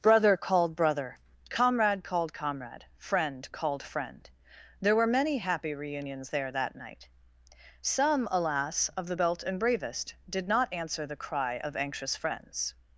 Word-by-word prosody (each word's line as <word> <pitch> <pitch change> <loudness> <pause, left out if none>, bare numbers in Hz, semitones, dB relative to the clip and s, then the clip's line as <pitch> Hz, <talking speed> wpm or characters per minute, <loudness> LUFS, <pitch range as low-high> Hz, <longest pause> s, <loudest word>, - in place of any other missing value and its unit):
Brother 215 -2 +8
called 175 -2 +2
brother, 150 -6 +1 0.3
comrade 220 -6 +4
called 170 -3 -1
comrade, 140 -5 -6
friend 135 - -1
called 145 -4 -3
friend; - - -7 0.5
there 205 +2 +5
were 230 +1 +5
many 270 +5 +3
happy 175 - -2
reunions 140 -2 -7
there 135 -3 -1
that 135 0 -2
night. 60 0 -14 0.8
Some 280 -3 +3
alas! 155 -5 +2
of 185 - -3
the 180 +1 -3
belt 170 -1 +1
and 190 0 -3
bravest 235 +1 -1
did 190 0 -3
not 235 +1 +3
answer 160 -3 -3
the 150 0 -8
cry 135 -5 -2
of 150 - -5
anxious 140 -1 -2
friends. - - -4
165 Hz, 150 wpm, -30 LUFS, 145-205 Hz, 0.8 s, Brother